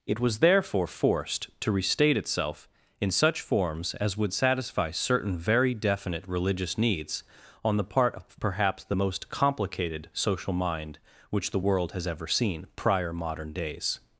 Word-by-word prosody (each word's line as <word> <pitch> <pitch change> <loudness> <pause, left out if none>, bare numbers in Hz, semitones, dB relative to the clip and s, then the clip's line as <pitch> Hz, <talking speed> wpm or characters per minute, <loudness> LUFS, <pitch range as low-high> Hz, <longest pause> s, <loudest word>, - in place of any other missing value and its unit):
It 105 - -1
was 120 -3 +1
therefore 165 - +5
forced - - 0
to - - +1
restate 125 +10 +4
itself 75 -4 -2 0.3
in 100 - 0
such 155 - +4
forms 85 - -1
as 105 -1 -2
would 105 -4 -1
satisfy 130 -8 +1
certain 100 +2 0
very 120 +9 +3
definite 100 -5 -2
religious 90 0 -1
needs 105 -9 0 0.4
on 110 -1 +2
the 105 - +1
part 120 +6 +2
of 95 - -18
perhaps 100 -1 0
the 100 - -2
most 95 -1 -1
complicated 95 - -1
social 95 -2 -1
mind 80 -4 -3 0.3
which 100 -3 -1
the 95 -1 -1
world 95 -2 +1
has 90 -2 -4
ever 80 -2 -5
seen 90 -4 0
prior 90 -3 +1
modern 80 -2 -6
days. 80 -4 -3
95 Hz, 155 wpm, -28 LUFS, 85-110 Hz, 0.4 s, therefore